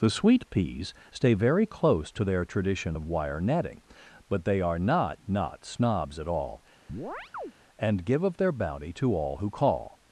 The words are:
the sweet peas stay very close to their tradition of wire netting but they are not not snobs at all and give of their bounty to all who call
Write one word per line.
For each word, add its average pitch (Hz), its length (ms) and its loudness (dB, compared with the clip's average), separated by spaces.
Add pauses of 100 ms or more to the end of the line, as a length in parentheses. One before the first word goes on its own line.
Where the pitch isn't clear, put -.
the 113 80 6
sweet 240 400 4
peas 67 460 -2 (160)
stay 120 240 4
very 143 320 4
close 107 460 2
to 113 100 -4
their 92 220 2
tradition 92 500 -2
of 78 140 -6
wire 78 340 -2
netting 123 400 -2 (480)
but 95 160 -2
they 98 160 2
are 85 180 0
not 127 480 0
not 95 380 -4
snobs 82 540 -2
at 78 100 -6
all 71 340 -4 (1160)
and 101 260 0
give 135 160 2
of 190 160 0
their 185 140 2
bounty 82 420 -6
to 127 180 0
all 73 260 -2
who 98 140 -4
call 92 520 -2 (100)